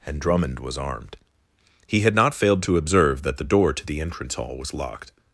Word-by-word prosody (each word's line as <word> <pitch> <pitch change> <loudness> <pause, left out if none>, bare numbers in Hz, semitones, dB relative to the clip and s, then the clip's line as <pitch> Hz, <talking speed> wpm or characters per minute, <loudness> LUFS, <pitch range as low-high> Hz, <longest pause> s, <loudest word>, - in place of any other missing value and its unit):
And 75 +1 -8
Drummond 85 -5 0
was 65 0 -8
armed. 70 -1 -8 0.7
He 105 - +1
had 110 0 +4
not 110 +7 +5
failed 100 -7 +2
to 90 -2 +2
observe 75 -4 +3
that - - -3
the - - -6
door 100 0 +3
to - - -7
the 75 0 -6
entrance 85 +2 -7
hall 65 +1 -8
was 65 - -8
locked. - - -9
80 Hz, 215 wpm, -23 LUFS, 65-100 Hz, 0.7 s, not